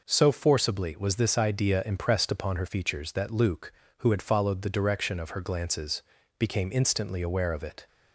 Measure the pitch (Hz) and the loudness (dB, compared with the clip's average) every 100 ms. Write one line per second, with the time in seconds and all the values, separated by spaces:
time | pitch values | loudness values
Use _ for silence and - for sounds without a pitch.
0 | - - 147 - 151 135 - 98 87 78 | -2 4 4 6 4 4 2 -2 -4 -2
1 | 101 98 113 - 107 104 101 95 107 98 | -2 0 0 2 0 2 2 2 0 -2
2 | - 107 - 104 98 90 92 98 - 76 | 2 0 0 -2 -2 -4 -2 -2 -4 -6
3 | 78 - 101 110 113 78 - _ _ _ | -6 -6 -4 2 2 2 -10 _ _ _
4 | 120 101 - 107 101 95 101 101 101 101 | 0 0 2 2 2 -2 -4 0 0 0
5 | - 90 82 98 90 90 85 - 76 - | -4 -4 -6 -8 -4 -4 -4 -6 -6 -8
6 | _ _ _ _ 110 107 92 127 131 - | _ _ _ _ -2 0 0 0 0 0
7 | 104 90 87 92 90 78 76 - - _ | -2 -2 -2 0 0 -2 -6 -12 -20 _
8 | _ | _